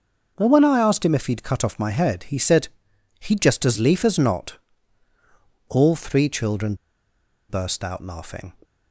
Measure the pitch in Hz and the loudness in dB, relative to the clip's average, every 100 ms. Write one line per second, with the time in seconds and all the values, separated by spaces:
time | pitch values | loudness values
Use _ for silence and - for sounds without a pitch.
0 | _ _ _ - 214 294 294 262 220 202 | _ _ _ -2 4 6 4 4 2 2
1 | 170 143 - 120 - 131 110 - 107 107 | 2 0 -2 -6 -4 -2 -2 -4 -6 -2
2 | 170 92 - 139 - 160 - _ _ _ | -2 -2 -8 -2 4 4 2 _ _ _
3 | _ _ - - 143 - 127 98 120 180 | _ _ -4 2 2 2 0 2 2 2
4 | 226 - 127 90 - - _ _ _ _ | 2 2 0 -2 -8 -20 _ _ _ _
5 | _ _ _ _ _ _ _ 127 151 165 | _ _ _ _ _ _ _ 2 2 2
6 | - 139 143 - 107 104 107 101 _ _ | -2 0 0 -2 -4 -4 -6 -8 _ _
7 | _ _ _ _ _ 95 92 - 90 90 | _ _ _ _ _ -6 -4 -4 -4 -10
8 | 92 85 - - 87 _ _ _ _ | -12 -14 -14 -16 -16 _ _ _ _